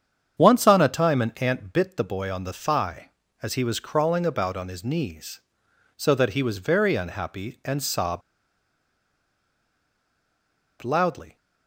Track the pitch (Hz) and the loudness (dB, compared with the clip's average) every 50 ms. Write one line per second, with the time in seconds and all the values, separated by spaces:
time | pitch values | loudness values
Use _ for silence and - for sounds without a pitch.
0 | _ _ _ _ _ _ _ - 151 202 247 - - 220 202 185 156 131 - - | _ _ _ _ _ _ _ 6 6 6 8 8 6 6 8 8 6 4 4 2
1 | 165 170 151 123 113 113 - - 127 127 127 127 101 92 _ 170 185 185 _ - | 2 2 2 2 0 -2 -2 -2 -2 -2 -2 -2 -6 -2 _ 0 0 0 _ -6
2 | 110 92 101 95 95 95 95 92 92 92 90 - - - 151 139 104 87 82 - | -4 -2 -2 -4 -4 -4 -4 -6 -6 -8 -10 -6 -2 0 0 0 0 -2 -6 -12
3 | - _ _ _ _ _ _ _ - 110 - 131 127 117 110 - - - - 156 | -20 _ _ _ _ _ _ _ -8 -6 -4 -2 -2 -2 -2 -4 -8 -2 0 0
4 | 151 165 170 175 175 165 135 - 95 92 92 95 90 92 90 87 95 123 151 170 | 2 2 0 0 -2 -2 -2 -2 -2 -2 -4 -6 -8 -8 -10 -8 -6 -4 -4 -2
5 | 143 92 80 78 - - - - _ _ _ _ _ _ _ _ _ _ _ - | -4 -6 -8 -14 -16 -16 -16 -18 _ _ _ _ _ _ _ _ _ _ _ -2
6 | - 151 143 123 131 113 - 139 135 120 101 95 92 - 165 202 214 202 156 104 | 2 2 4 4 2 0 0 -2 -2 -2 -4 -4 -2 0 0 2 2 0 0 -2
7 | 90 87 - - 90 80 - 95 95 117 - _ _ 139 139 143 135 - - - | -4 -6 -6 -8 -8 -8 -8 -10 -12 -12 -12 _ _ -6 -6 -4 -4 -4 -2 -2
8 | 92 87 85 - _ _ _ _ _ _ _ _ _ _ _ _ _ _ _ _ | -2 -2 -4 -6 _ _ _ _ _ _ _ _ _ _ _ _ _ _ _ _
9 | _ _ _ _ _ _ _ _ _ _ _ _ _ _ _ _ _ _ _ _ | _ _ _ _ _ _ _ _ _ _ _ _ _ _ _ _ _ _ _ _
10 | _ _ _ _ _ _ _ _ _ _ _ _ _ _ _ _ - 117 143 170 | _ _ _ _ _ _ _ _ _ _ _ _ _ _ _ _ -6 -2 0 0
11 | 180 175 - - - - _ _ _ _ _ _ _ | 0 0 -2 -6 -18 -20 _ _ _ _ _ _ _